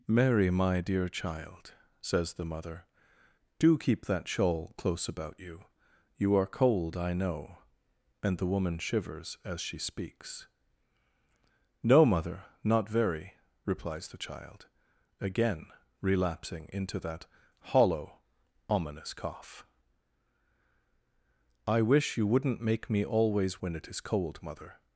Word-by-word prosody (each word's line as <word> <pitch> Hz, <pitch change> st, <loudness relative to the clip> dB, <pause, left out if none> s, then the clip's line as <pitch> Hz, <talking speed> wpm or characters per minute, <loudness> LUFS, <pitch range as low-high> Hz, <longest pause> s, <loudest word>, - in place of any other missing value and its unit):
"Mary, 115 Hz, -4 st, +5 dB
my 90 Hz, 0 st, +2 dB
dear 95 Hz, 0 st, 0 dB
child," 80 Hz, -3 st, -8 dB, 0.3 s
says 85 Hz, 0 st, 0 dB
the 90 Hz, -, -7 dB
mother, 80 Hz, +1 st, -9 dB, 0.7 s
"do 160 Hz, 0 st, +8 dB
keep 120 Hz, -6 st, 0 dB
that -, -, -2 dB
shawl 85 Hz, -2 st, 0 dB
close 90 Hz, -2 st, -1 dB
about 80 Hz, +3 st, -8 dB
you; 85 Hz, -3 st, -14 dB, 0.5 s
you 100 Hz, 0 st, +3 dB
are 95 Hz, -1 st, +4 dB
cold, 95 Hz, -7 st, +2 dB
I 90 Hz, 0 st, -2 dB
know," 90 Hz, -5 st, -4 dB, 0.6 s
and 95 Hz, -4 st, 0 dB
the 95 Hz, -, 0 dB
woman 90 Hz, -3 st, 0 dB
shivers -, -, -3 dB
as -, -, -5 dB
she -, -, -5 dB
speaks. -, -, -7 dB, 1.4 s
"No, 135 Hz, +7 st, +10 dB
mother, 95 Hz, -, +1 dB, 0.2 s
not 110 Hz, -1 st, +3 dB
very," 110 Hz, -8 st, 0 dB, 0.3 s
replies -, -, -4 dB
the -, -, -16 dB
child, -, -, -11 dB, 0.5 s
again 100 Hz, -2 st, -1 dB, 0.3 s
relapsing 90 Hz, -4 st, -1 dB
into 95 Hz, -1 st, -4 dB
that 80 Hz, -1 st, -8 dB, 0.3 s
hollow, -, -, +3 dB, 0.5 s
ominous 80 Hz, -7 st, -2 dB
cough. -, -, -10 dB, 2.0 s
"I 115 Hz, +1 st, +4 dB
wish 140 Hz, +5 st, +4 dB
you 110 Hz, -, +3 dB
wouldn't 130 Hz, +3 st, +2 dB
make 110 Hz, -1 st, -1 dB
me 105 Hz, -2 st, +2 dB
always 105 Hz, -4 st, +1 dB
when 90 Hz, -3 st, -4 dB
it 80 Hz, -, -10 dB
is -, -, -5 dB
cold, -, -, -3 dB
mother." -, -, -12 dB
95 Hz, 125 wpm, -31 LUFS, 85-110 Hz, 2.0 s, No